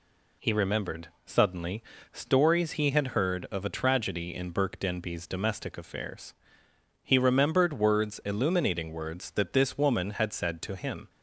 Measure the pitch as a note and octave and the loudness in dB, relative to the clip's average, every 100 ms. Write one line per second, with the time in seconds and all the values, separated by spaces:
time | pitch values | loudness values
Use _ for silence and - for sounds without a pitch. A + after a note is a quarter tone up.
0 | _ _ _ _ A#2 G#2+ G2 G#2+ F2+ E2 | _ _ _ _ 0 2 2 0 -2 -6
1 | E2+ _ - - G2+ F2+ E2+ G#2+ - - | -10 _ -2 4 4 2 -4 -6 -10 -20
2 | - - - C3 D#3 E3+ E3 - D3 C#3+ | -18 -16 2 4 4 2 -2 0 2 2
3 | C3 A2 F#2 F2+ - G2+ F#2+ - B2+ C3 | 0 0 0 -2 -4 -4 -4 0 0 2
4 | G#2 E2+ E2+ - F2+ E2+ G2 - F#2 F2+ | 0 -4 -6 -6 -4 0 0 0 -4 -2
5 | F2 E2+ - F#2 G#2+ G#2 F#2+ - - - | -4 -6 -6 -2 -2 -2 -8 -10 -10 -8
6 | - - - _ _ _ _ _ _ _ | -8 -10 -16 _ _ _ _ _ _ _
7 | - C3 B2+ B2+ D3+ D#3+ F3 C3 G#2+ G#2 | 2 4 6 4 2 2 0 2 2 4
8 | G#2+ - G#2 G2+ C#3+ F#3 A#2+ E2+ D#2+ D#2+ | 0 -4 -4 -2 0 2 0 -2 -4 -6
9 | D#2+ E2 - - G2 C3+ C3+ - D3 A2+ | -6 -6 -4 -2 2 2 2 2 2 2
10 | F#2 - G#2+ - F2 E2+ - F#2+ C#3 E2 | 0 -2 -2 0 -4 -4 -6 -6 -6 -8
11 | - _ | -12 _